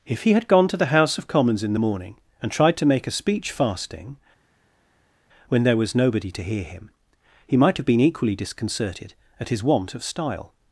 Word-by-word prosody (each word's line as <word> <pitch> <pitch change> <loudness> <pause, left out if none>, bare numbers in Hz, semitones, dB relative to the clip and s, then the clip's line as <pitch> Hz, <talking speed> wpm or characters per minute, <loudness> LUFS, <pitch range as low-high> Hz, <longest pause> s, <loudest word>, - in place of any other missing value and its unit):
If - - -6
he 220 - +5
had 225 +2 +1
gone 185 -1 +6
to 195 - -4
the 185 -2 +1
House 155 0 +3
of - - -10
Commons 120 -8 +1
in 105 -1 -2
the 110 - -1
morning, 105 -5 -3 0.3
and - - -4
tried 160 +2 +3
to 155 - -1
make 135 -3 +3
a - - -6
speech 205 +2 -2
fasting, 125 +3 -5 1.3
when 120 -2 +2
there 120 -2 +4
was 110 +2 -2
nobody 115 -6 +1
to 100 - -9
hear 105 +1 -5
him, 80 - -17 0.6
he 130 - +1
might 140 +9 +5
have 155 - -7
been 120 -1 +4
equally 125 -8 +2
disconcerted - - -7 0.3
at - - -8
his 115 -3 -3
want 125 -10 0
of - - -11
style. - - -6
125 Hz, 205 wpm, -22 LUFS, 110-155 Hz, 1.3 s, gone